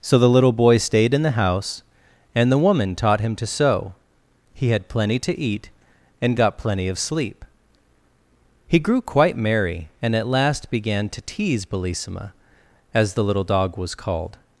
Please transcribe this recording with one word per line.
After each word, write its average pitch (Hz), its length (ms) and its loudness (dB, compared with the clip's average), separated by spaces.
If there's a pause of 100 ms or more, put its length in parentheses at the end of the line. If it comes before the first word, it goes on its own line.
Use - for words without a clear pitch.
So - 140 2
the 123 120 6
little 127 220 6
boy 117 280 6
stayed 113 340 2
in 143 80 0
the 151 160 0
house, 95 460 -2 (500)
and 120 180 2
the 135 60 4
woman 143 380 2
taught 107 240 2
him 110 160 -2
to 113 100 -8
sew; 107 480 -2 (600)
he 123 140 -2
had 107 200 -2
plenty 113 300 -2
to - 200 -4
eat, 107 300 -4 (500)
and 123 160 0
got 113 220 2
plenty 95 300 -2
of 92 100 -4
sleep. - 480 -6 (1200)
He 165 120 2
grew 226 240 0
quite 147 340 0
merry, 101 540 -2 (100)
and 113 140 0
at 113 100 -2
last 131 460 -2
began 107 380 -2
to - 120 -14
tease 131 440 -4
Bellissima, 92 680 -6 (600)
as 107 180 2
the 113 100 0
little 98 200 0
dog 95 340 0
was 90 160 -8
called. 87 460 -8 (200)